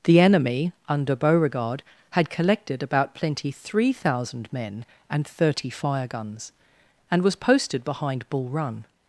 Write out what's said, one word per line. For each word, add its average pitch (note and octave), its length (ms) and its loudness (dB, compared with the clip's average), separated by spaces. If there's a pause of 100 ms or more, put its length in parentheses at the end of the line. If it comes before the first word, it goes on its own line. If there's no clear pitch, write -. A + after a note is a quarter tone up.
The E3+ 160 8
enemy, E3 540 4 (160)
under C#3 260 0
Beauregard, C3+ 680 0 (280)
had F3 180 2
collected E3+ 520 -2
about C3+ 320 0
plenty D3 380 -4
three A#3 400 -2
thousand B2 600 -4
men A2+ 340 -8 (240)
and D3 180 -2
thirty C#3+ 420 0
fire C3+ 380 -4
guns, G#2+ 440 -10 (580)
and F3+ 120 2
was F#3+ 140 2
posted - 480 0
behind C3 460 -4
Bull C3 180 -4
Run. B2 380 -6 (220)